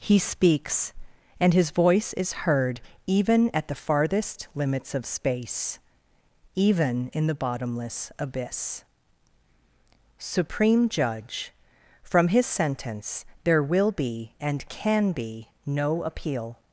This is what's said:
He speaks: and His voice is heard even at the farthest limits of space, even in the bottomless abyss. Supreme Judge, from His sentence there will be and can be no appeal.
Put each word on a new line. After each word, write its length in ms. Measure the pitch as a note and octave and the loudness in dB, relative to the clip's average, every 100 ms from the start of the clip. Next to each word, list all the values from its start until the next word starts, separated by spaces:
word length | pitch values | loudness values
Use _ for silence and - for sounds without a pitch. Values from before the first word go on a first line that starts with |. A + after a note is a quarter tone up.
He 140 | - G3+ | 4 4
speaks: 760 | - - F3+ D3+ - - - - - - _ - | 2 2 4 4 -2 -6 -6 -10 -16 -18 _ 2
and 140 | F3+ | 4
His 160 | E3+ D#3+ | 4 2
voice 440 | - F3 F#3+ - | 4 4 4 0
is 360 | - F3+ - - | -6 -6 -4 0
heard 320 | C#3 B2+ B2 - - | 2 0 -4 -12 -12
even 460 | - G3 G3+ A3+ A#3 | 0 2 4 4 2
at 140 | D#3 - | 0 -6
the 100 | C#3+ | -8
farthest 680 | - D3 D#3 G3 G#3+ - - | 0 2 2 0 -4 -12 -12
limits 400 | C#3+ C#3 C3+ - | -4 -2 -2 -4
of 100 | C#3 | -6
space, 720 | A#2 - C#3 B2 A#2+ - - - _ _ _ _ _ _ _ | -6 -4 -2 -4 -6 -8 -8 -10 _ _ _ _ _ _ _
even 560 | - G3+ F#3 C#3 A#2+ B2 | 2 4 4 2 0 -2
in 160 | D#3 D#3 | -2 -2
the 80 | |
bottomless 760 | D3+ B2+ A#2+ B2 A#2+ A#2+ - - - | 0 -4 -4 -4 -4 -6 -10 -12 -8
abyss. 680 | C#3+ B2+ B2 - - - _ _ _ _ _ _ _ _ _ _ _ _ _ _ | -6 -6 -8 -8 -10 -12 _ _ _ _ _ _ _ _ _ _ _ _ _ _
Supreme 680 | - - E3+ - G#3+ A#3 A#3 | -4 -2 -2 0 4 4 4
Judge, 680 | - B2 A2+ A2 - - _ _ _ _ _ | 2 -2 -2 -10 -12 -12 _ _ _ _ _
from 280 | - F3+ E3+ | 0 2 4
His 180 | A3 B3 | 4 2
sentence 800 | - D#3 C3+ B2 G#2+ - - - - | 0 -2 -2 -6 -8 -10 -14 -16 -4
there 180 | E3+ D#3+ | 2 2
will 300 | C#3+ F3+ G#3 | 4 2 2
be 400 | G#3 B2+ A2+ A2+ _ | 0 -2 -4 -10 _
and 300 | D3 C#3+ - | -4 -4 -6
can 420 | - G#3+ G#3+ G3+ | -4 0 2 2
be 380 | D#3+ A2+ A2 A2+ _ - | 0 -6 -8 -14 _ -4
no 380 | C#3+ D3 E3 | -2 0 -2
appeal. 540 | - - D#3+ C3 A2+ A#2+ _ | -4 -6 -4 -4 -6 -12 _